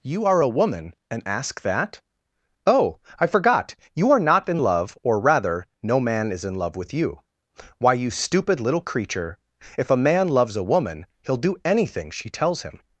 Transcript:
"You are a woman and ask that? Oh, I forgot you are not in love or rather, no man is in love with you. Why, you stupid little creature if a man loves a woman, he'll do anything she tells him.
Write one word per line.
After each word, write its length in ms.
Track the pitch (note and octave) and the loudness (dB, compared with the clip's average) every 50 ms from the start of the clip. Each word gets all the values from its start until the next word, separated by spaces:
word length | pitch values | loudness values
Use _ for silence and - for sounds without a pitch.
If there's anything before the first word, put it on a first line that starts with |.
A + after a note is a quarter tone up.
| _ | _
"You 220 | C3 D#3 G#3 A3 | -6 -4 -2 2
are 160 | G3 F#3+ F3 | 2 4 4
a 80 | D3 B2+ | 4 2
woman 460 | A2+ C#3+ G#3+ G#3 A2 E2+ D#2+ E2+ - _ _ _ | 2 2 0 0 0 -6 -8 -12 -18 _ _ _
and 120 | A2+ A2+ - | -10 -8 -4
ask 340 | G2 G2+ A2+ C#3 - - - | -4 -4 -4 -4 -8 -12 -6
that? 400 | - G2+ F#2 A#2 F#3 - - - _ _ _ _ _ _ _ _ _ _ _ _ _ | -4 -2 0 0 -2 -4 -8 -20 _ _ _ _ _ _ _ _ _ _ _ _ _
Oh, 340 | G3 A#3+ C4+ E3+ F2+ - _ _ - - - | 2 4 4 2 0 -2 _ _ -20 -4 -2
I 80 | E3+ | -2
forgot 500 | E3+ - G3+ E3+ A#3 A#3+ C3+ - - - _ _ _ _ | 2 2 2 4 4 2 2 -2 -6 -16 _ _ _ _
you 160 | D3+ F#3 C4 | 0 2 4
are 80 | D4 B3 | 4 4
not 280 | E3+ D3+ E3 F#3+ - - | 6 4 4 4 2 0
in 100 | E3+ E3 | -2 0
love 380 | C3 G2 F2+ E2+ F2 G2+ - - | 2 2 2 2 0 -4 -8 -4
or 160 | _ B2 A2 G#2 | _ 0 0 4
rather, 480 | G#2 C#3 D#3 C3+ G2 F2+ E2+ F2 F2+ _ _ _ | 4 4 4 4 2 -2 -4 -4 -6 _ _ _
no 160 | - A2 B2 C3+ | -4 0 0 0
man 320 | B2+ A#2 A2+ A2 A2 A2 | 0 0 -2 -2 -2 -2
is 140 | F#2 F2 F#2 | -4 -4 -6
in 100 | G2 F#2 | -6 -4
love 220 | F#2+ F2 E2+ D#2 | -4 -4 -4 -4
with 160 | F#2 F2+ - | -8 -10 -6
you. 260 | - D3+ E3 G#2+ - - _ _ _ _ _ _ _ - - - _ _ | -4 -4 -4 -4 -6 -10 _ _ _ _ _ _ _ -20 -20 -20 _ _
Why, 160 | A#2+ B2 B2+ | 2 2 2
you 140 | B2 B2 B2 | 2 -2 -4
stupid 520 | - - - - - F#3 G3 - F#3+ C#3 | -4 -6 -4 0 -2 0 0 0 -2 0
little 200 | A2 A#2+ D3+ E3+ | 0 -2 -2 -2
creature 580 | E3+ - - C3 G#2 - - F#2+ E2+ E2 F#2 _ _ _ _ _ - - - - | -6 -4 -6 -6 -6 -4 -6 -6 -6 -8 -10 _ _ _ _ _ -20 -10 -6 -6
if 120 | C3 - | 0 2
a 60 | C3+ | 2
man 320 | B2+ B2+ D3 E3 F#3 F#3+ F3 | 2 4 2 2 2 2 2
loves 260 | C#3+ B2 B2 A2+ G2+ | 4 2 2 2 0
a 80 | G#2+ | -6
woman, 440 | F#2 F#2+ D3 F#3 C#3+ F2+ D#2+ D#2 F#2 _ _ _ | -2 0 0 0 0 -2 -8 -10 -16 _ _ _
he'll 160 | _ - C3+ A#2+ | _ -4 -4 -2
do 180 | B2 F#3 F#3+ - _ | -2 -2 -4 -2 _
anything 460 | E3 G3+ A#3 G3+ B2 - F#2+ D#2+ D2+ | 0 0 0 0 -2 -4 -8 -8 -8
she 180 | - - - A2+ | -12 -12 -12 -12
tells 320 | - - D#3 E3+ F3 - | -6 -2 -2 -2 -2 -4
him. 200 | - D#2 - - _ _ _ _ | -8 -14 -16 -16 _ _ _ _